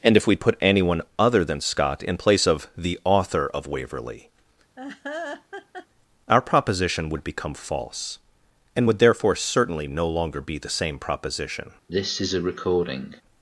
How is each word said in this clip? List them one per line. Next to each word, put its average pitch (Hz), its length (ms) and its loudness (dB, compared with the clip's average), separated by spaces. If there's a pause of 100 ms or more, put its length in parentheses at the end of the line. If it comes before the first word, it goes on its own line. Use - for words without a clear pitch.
And 113 140 8
if - 80 6
we 104 100 6
put - 260 0
anyone 90 400 4 (180)
other 107 260 4
than 73 160 -4
Scott - 420 -2
in 90 140 -4
place 101 320 4
of" 80 300 0
the 87 260 -4
author 92 500 2
of 73 140 -6
Waverley," 67 640 -8 (2000)
our 120 140 4
proposition 90 680 0
would 78 140 -6
become 76 300 -8
false, - 640 -8 (580)
and 123 120 2
would 110 140 2
therefore 113 360 6
certainly 82 500 0
no 78 220 -2
longer 80 320 -2
be 73 180 -8
the 78 120 -10
same 78 280 -4
proposition. - 760 -8 (1700)